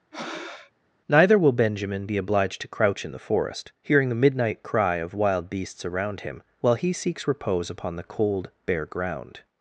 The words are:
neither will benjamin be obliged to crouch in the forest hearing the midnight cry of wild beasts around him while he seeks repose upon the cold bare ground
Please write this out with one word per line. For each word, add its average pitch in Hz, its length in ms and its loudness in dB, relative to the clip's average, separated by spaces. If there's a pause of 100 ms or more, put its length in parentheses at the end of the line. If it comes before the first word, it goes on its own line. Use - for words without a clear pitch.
(1080)
neither 185 300 8
will 151 140 6
benjamin 101 540 0
be 104 100 -2
obliged 98 460 0
to - 60 -12
crouch 101 360 0
in 76 80 -10
the 65 60 -12
forest - 640 -2
hearing 139 260 4
the 120 60 0
midnight 123 480 2
cry 95 340 2
of 85 180 -6
wild 98 360 0
beasts 95 340 -6
around 95 360 -4
him - 240 -10 (160)
while 120 160 4
he 180 160 -2
seeks - 340 -6
repose 92 440 -2
upon 87 260 -8
the 87 80 -8
cold 101 460 -2 (160)
bare 82 200 -2
ground 85 540 -8 (200)